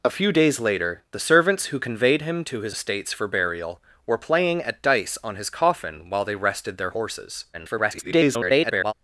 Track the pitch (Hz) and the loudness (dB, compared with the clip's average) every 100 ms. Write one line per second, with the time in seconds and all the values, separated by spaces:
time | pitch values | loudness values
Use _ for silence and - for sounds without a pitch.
0 | 120 - 202 160 156 127 113 95 87 87 | -2 0 2 4 4 4 0 0 -2 -6
1 | _ 104 - 165 170 196 - 135 - 110 | _ -10 4 6 6 0 -4 -6 -6 2
2 | 127 151 151 170 160 117 104 95 - 101 | 4 4 0 -6 -6 -6 -6 -6 -6 -6
3 | - - 104 92 87 85 82 90 _ _ | -6 -6 -2 0 0 -2 -8 -10 _ _
4 | - 113 - 165 175 170 117 117 139 127 | -2 -2 2 2 2 -2 -4 -2 2 2
5 | 90 - 113 98 101 - 170 170 82 78 | 0 -8 -8 -8 -10 2 2 2 -8 -12
6 | 85 98 101 104 101 98 - 92 92 110 | -4 -2 -2 0 -2 -2 -8 -6 -6 -4
7 | 107 - - - - 85 82 113 107 - | -6 -8 -12 -14 -12 -14 -8 -2 -2 -2
8 | - 165 147 117 90 139 165 101 101 110 | 0 4 4 4 2 2 4 0 0 -2